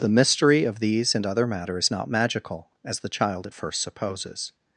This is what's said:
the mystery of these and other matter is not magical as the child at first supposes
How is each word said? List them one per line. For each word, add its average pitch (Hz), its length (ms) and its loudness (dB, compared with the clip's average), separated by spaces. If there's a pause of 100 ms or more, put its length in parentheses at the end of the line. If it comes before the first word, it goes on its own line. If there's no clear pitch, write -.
the 113 80 0
mystery 143 540 6
of 113 160 -2
these 113 340 2
and 104 140 0
other 104 180 2
matter 92 320 -4
is 87 140 0
not 98 180 -4
magical 113 640 -2 (120)
as - 180 -6
the - 60 -8
child 95 400 -2
at - 80 -12
first - 300 -6
supposes - 720 -8 (240)